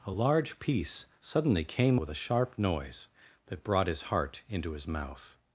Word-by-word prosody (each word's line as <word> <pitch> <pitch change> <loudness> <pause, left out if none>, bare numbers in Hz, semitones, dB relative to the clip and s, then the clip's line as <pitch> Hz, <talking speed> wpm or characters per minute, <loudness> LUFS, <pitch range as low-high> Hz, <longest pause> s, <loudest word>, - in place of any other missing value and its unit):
A 100 - -7
large 140 +11 +2
piece 125 - -1
suddenly 135 - +2
came 125 +8 +4
with - - -5
a - - -5
sharp 125 +1 +1
noise 80 -11 -2 0.4
that - - -10
brought 95 -3 +3
his 80 -4 -2
heart - - -2
into 85 - -4
his 75 0 -9
mouth. 75 -5 -7
100 Hz, 175 wpm, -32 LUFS, 80-125 Hz, 0.4 s, came